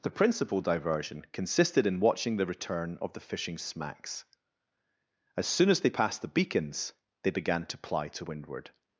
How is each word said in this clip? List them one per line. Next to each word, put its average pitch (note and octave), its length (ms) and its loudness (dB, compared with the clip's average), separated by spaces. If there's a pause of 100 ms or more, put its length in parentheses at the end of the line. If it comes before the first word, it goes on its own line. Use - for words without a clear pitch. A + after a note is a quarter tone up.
The - 100 -2
principal D3+ 500 2
diversion D#2+ 680 -2
consisted C3+ 540 4
in F#2 140 2
watching A2+ 380 2
the F#2+ 100 2
return E2+ 520 -4
of F2+ 140 -6
the F2+ 60 -10
fishing F2 400 -8
smacks. - 680 -10 (1120)
As F#2 80 0
soon - 240 4
as F#3 120 4
they B2 100 4
passed - 320 0
the - 60 -6
beacons, E2+ 680 -2 (300)
they F#2+ 80 4
began E2+ 340 0
to - 120 -12
ply D2+ 320 -2
to - 160 -10
windward. D2 480 -10 (280)